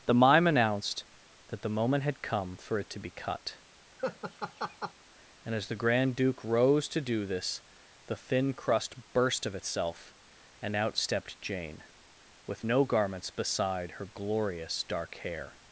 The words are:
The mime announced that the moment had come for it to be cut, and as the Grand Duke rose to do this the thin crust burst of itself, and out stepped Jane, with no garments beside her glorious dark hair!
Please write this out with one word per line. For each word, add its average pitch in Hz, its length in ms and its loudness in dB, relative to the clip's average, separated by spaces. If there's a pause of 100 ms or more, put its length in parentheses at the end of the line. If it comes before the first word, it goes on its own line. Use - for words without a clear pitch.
The 120 80 4
mime 143 320 8
announced 110 560 2 (460)
that - 120 -8
the 113 80 -4
moment 120 340 2
had 143 200 -4
come 92 360 -4
for 110 200 -2
it 98 100 -6
to - 100 -10
be 101 120 -10
cut, - 460 -8 (1900)
and 117 80 -2
as 107 140 -2
the 113 80 -4
Grand 120 400 2
Duke 131 280 2
rose 127 440 4
to 165 120 -2
do 113 280 -2
this 92 340 -4 (460)
the 110 80 -2
thin 135 380 0
crust - 420 0 (180)
burst 123 320 2
of 98 100 -4
itself, - 560 -4 (520)
and 107 120 -2
out 107 220 0
stepped - 440 -4
Jane, 82 420 -8 (640)
with 107 180 -6
no 120 220 4
garments 101 460 0
beside 92 640 -4
her 98 220 -10
glorious 101 720 -4
dark 85 360 -6
hair! 78 320 -8 (180)